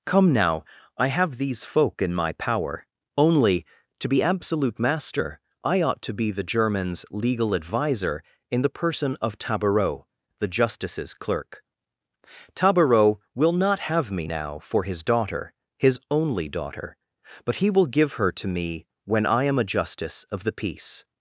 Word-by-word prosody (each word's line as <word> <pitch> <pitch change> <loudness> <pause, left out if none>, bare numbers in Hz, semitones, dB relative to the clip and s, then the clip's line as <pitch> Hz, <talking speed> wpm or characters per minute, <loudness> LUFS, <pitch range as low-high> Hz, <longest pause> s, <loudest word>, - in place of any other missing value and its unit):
"Come 190 -3 +6
now, 80 -9 +2 0.3
I 125 - +3
have 145 0 +1
these 130 -3 -2
folk 155 - +1
in 90 -2 0
my 85 -2 -1
power. - - -3 0.3
Only, 140 - +5 0.3
to - - -3
be 135 0 +4
absolute 160 - 0
master, 145 +6 -1 0.2
I - - +2
ought - - 0
to - - -4
be 110 +1 -1
the 100 -1 -4
German's 95 -3 0
legal 115 0 0
adviser 100 - -1 0.3
in 125 - +1
the 140 - +3
person 150 -5 -2
of 110 -1 -2
Tabareau, 105 -2 0 0.3
the 105 - -1
justice's 115 +4 -2
clerk. - - -5 0.9
Tabareau 130 - +6 0.2
will 160 +6 +4
not 195 +2 +2
have 160 -9 -1
me 85 -5 -4
now 75 -2 -5
for - - -1
his 90 -3 -5
daughter, 115 +1 -1 0.2
his 130 -2 +4
only 150 - 0
daughter, 70 - -7 0.5
but 120 - -1
he 200 +3 +3
will 190 -3 +5
give 150 +3 +2
her - - +2
to - - -6
me 85 -3 -4 0.2
when 110 +1 +2
I 120 +5 +3
am 140 -1 +2
a 120 - +3
justice 95 - -3
of - - -6
the - - -1
peace. - - -4
115 Hz, 160 wpm, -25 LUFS, 95-150 Hz, 0.9 s, Come